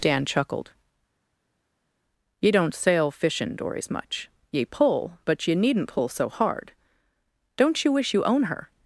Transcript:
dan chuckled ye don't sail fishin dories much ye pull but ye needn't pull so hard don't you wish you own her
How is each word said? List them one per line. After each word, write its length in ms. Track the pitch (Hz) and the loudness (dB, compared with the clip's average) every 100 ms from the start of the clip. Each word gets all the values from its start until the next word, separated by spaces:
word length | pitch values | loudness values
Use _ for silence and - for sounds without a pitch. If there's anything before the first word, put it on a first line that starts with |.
dan 240 | 156 139 | 0 0
chuckled 460 | 139 151 143 - - _ _ _ _ _ _ _ _ _ _ _ _ _ _ _ _ _ | 0 -2 -2 -6 -10 _ _ _ _ _ _ _ _ _ _ _ _ _ _ _ _ _
ye 100 | 208 | 2
don't 240 | 202 165 | 4 2
sail 360 | - - 170 151 | 0 2 4 2
fishin 440 | - 160 - - | 0 -2 -2 -6
dories 360 | - - - - | -6 -6 -8 -6
much 400 | - - - - _ _ | -8 -8 -12 -12 _ _
ye 140 | 143 | -4
pull 540 | 120 - 190 143 - - | -4 2 2 2 -4 -6
but 220 | - 160 - | -4 -2 0
ye 80 | |
needn't 340 | 170 233 233 147 | 0 2 0 -2
pull 200 | - 123 | -4 -4
so 200 | - 117 | -4 -6
hard 440 | - 220 - - _ _ _ _ _ _ _ _ - | 0 -2 -2 -12 _ _ _ _ _ _ _ _ 2
don't 280 | 285 311 | 2 4
you 80 | 302 | 2
wish 220 | 277 247 | 0 0
you 100 | 202 | 0
own 200 | - 262 | 2 2
her 260 | 202 - - _ | 0 -4 -10 _